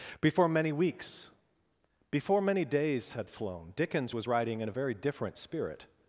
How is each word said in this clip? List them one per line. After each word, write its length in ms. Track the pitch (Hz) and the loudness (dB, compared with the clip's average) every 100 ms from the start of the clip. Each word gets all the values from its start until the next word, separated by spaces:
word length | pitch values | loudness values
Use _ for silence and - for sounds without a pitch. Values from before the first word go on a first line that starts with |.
| - - | -16 2
Before 280 | 156 170 170 | 2 6 4
many 240 | 160 156 | 4 2
weeks, 600 | 147 175 - - - - - _ _ _ _ _ _ _ | 2 0 -2 -12 -12 -16 -20 _ _ _ _ _ _ _
before 300 | 143 - 202 | -2 2 2
many 240 | 196 190 | 4 2
days 480 | 147 143 151 131 - | 2 2 2 0 -2
had 160 | 117 101 | -8 -8
flown, 440 | - 104 90 82 | -6 -6 -6 -10
Dickens 400 | 92 170 170 123 | -4 0 0 -2
was 160 | 120 110 | -4 0
writing 340 | 120 117 113 | 2 2 -2
in 80 | 110 | -4
a 40 | |
very 240 | 113 135 | -2 -2
different 420 | 101 143 - 104 - | 0 -2 -2 -6 -6
spirit. 500 | - 160 92 76 - _ | -8 -6 -6 -6 -16 _